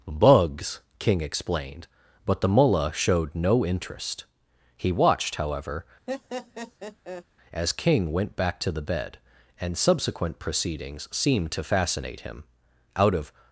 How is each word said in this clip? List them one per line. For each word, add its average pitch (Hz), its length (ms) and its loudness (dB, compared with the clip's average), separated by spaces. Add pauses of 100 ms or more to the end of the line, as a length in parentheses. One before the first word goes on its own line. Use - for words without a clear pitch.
"Bugs!" 82 720 4 (180)
King 95 240 2
explained, 73 640 -6 (400)
but - 160 0
the 95 80 2
mullah 98 420 4
showed 82 440 0
no 98 280 2
interest. - 640 -6 (500)
He - 160 -2
watched, 123 440 2
however, 73 520 -6 (1700)
as 85 180 -4
King 104 420 0
went 92 220 -2
back 92 260 -2
to 92 120 -2
the 78 100 -6
bed, 73 360 -6 (420)
and 87 180 -4
subsequent - 600 0
proceedings 73 720 -6
seemed 104 400 0
to 80 100 -4
fascinate - 580 -2
him. - 220 -12 (540)
Out 101 180 6
of 85 180 -4 (200)